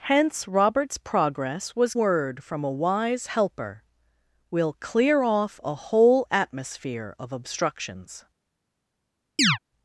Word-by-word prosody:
Hence 295 0 +2
Robert's 210 +9 +2
progress 150 - -2
was 245 -1 +2
word 165 - 0
from 155 -3 -7
a 140 - -2
wise 200 - -1
helper 115 - -3 0.7
will 165 -3 -1
clear 265 +4 +2
off 210 -3 0
a 145 - -4
whole 235 - +5
atmosphere 130 - -4
of 130 0 -13
obstructions. 125 - -6
185 Hz, 105 wpm, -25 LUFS, -, 0.7 s, whole